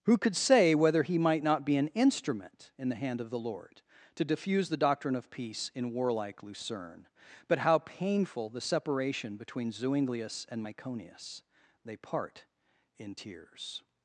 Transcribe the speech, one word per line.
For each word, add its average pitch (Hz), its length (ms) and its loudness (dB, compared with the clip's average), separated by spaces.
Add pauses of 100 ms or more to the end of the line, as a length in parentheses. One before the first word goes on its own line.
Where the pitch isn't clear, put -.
Who 233 120 8
could 196 180 0
say 202 380 8
whether 156 300 6
he 175 140 0
might 160 260 4
not 151 220 2
be 143 120 2
an 139 120 2
instrument 156 880 0
in 131 100 -4
the 123 80 -2
hand 123 240 -4
of 117 80 -8
the 120 100 -4
Lord 110 440 -8 (320)
to 170 100 -2
diffuse 185 440 0
the 160 80 -2
doctrine 143 380 2
of 123 160 -6
peace 117 440 -10
in 123 180 -4
warlike 113 500 -2
Lucerne? 90 640 -12 (420)
But 160 100 2
how 151 200 4
painful 180 720 -2
the 117 140 -10
separation 135 760 -2
between 113 360 -6
Zuinglius 123 760 -2
and 113 140 -6
Myconius! 107 840 -12 (420)
They 110 120 -12
part - 480 -8 (520)
in 101 200 -12
tears. - 720 -14 (200)